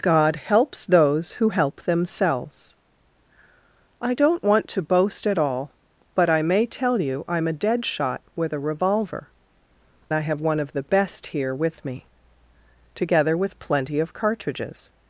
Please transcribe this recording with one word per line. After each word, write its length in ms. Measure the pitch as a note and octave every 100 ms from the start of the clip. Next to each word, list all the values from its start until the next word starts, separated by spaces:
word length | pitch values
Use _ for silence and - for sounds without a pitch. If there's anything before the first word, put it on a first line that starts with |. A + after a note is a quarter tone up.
God 340 | F#3 D#3+ D#3 D3+
helps 480 | - G#3+ D4 -
those 480 | - F3+ D3 D3+ E3+
who 160 | - A3
help 340 | F3+ C#3+ -
themselves. 880 | - E3+ F3 - F3+ B2+ C#3+ - - _ _ _ _ _ _ _ _ _ _ _ _ _
I 140 | A#3+
don't 280 | B3+ D4 E4+
want 240 | G3+ G#3+ -
to 120 | -
boast 460 | D#3+ F3+ G3+ - G#3+
at 100 | F#3+
all, 380 | C#3+ B2+ C#3+ _ _ _ _
but 140 | - E3
I 120 | D#3+
may 240 | D#3+ F#3+
tell 340 | A#3 - B3+ A#3+
you 240 | C#3+ C3 -
I'm 200 | E3+ E3
a 60 |
dead 320 | D#3 G#3 A#3+
shot 360 | A#3 - C3+ B2+ _
with 160 | - D#3+
a 80 | D3
revolver, 680 | D3 D#3 F#3 G#3+ G#3 - - _ _ _ _ _ _ _ _
I 80 | D#3
have 180 | D#3 D3+
one 200 | D#3 D3+
of 140 | C#3+
the 100 | C#3+
best 440 | C3+ F#3+ G3 - -
here 280 | D3+ C3
with 280 | C3 D#3+ -
me, 220 | - B2+ _ _ _ _ _ _ _ _ _
together 420 | - E3+ E3 D3+
with 240 | E3 F#3+ -
plenty 400 | - C#3+ C3+ D3
of 140 | D#3+
cartridges. 800 | - G#3+ A3 - C3 G#2 - - _